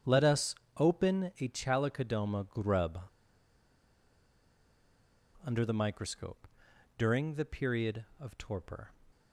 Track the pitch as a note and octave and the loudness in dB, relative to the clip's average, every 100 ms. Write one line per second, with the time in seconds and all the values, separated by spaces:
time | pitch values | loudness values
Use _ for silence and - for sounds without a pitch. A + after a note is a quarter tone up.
0 | B2+ C3 D3 C#3+ - - _ - D#3 E3+ | 4 6 6 4 0 -8 _ 2 2 4
1 | F#3+ F#3+ F3+ - B2+ - - C3 C#3+ - | 2 2 -4 -6 -6 -4 0 0 0 -4
2 | A#2 A2 G#2 G2+ G2 - G2+ F#2+ E2+ E2 | -2 -2 0 -2 -4 -4 2 4 2 -4
3 | F#2 _ _ _ _ _ _ _ _ _ | -14 _ _ _ _ _ _ _ _ _
4 | _ _ _ _ _ _ _ _ _ _ | _ _ _ _ _ _ _ _ _ _
5 | _ _ _ - D3 A#2 A2+ A2 G#2+ - | _ _ _ -14 -4 -2 0 0 0 -2
6 | G2 - F#2 - - _ - - _ - | -10 -8 -12 -12 -20 _ -20 -20 _ -2
7 | A2+ B2 D#3 D3 D3 - C3 A#2 A2+ A2 | 0 2 -2 -4 -6 -4 -2 0 -2 -4
8 | A2 - C3 - - G2 - - A2 - | -12 -14 -16 -14 -8 -8 -8 -14 -14 -20
9 | - _ _ | -20 _ _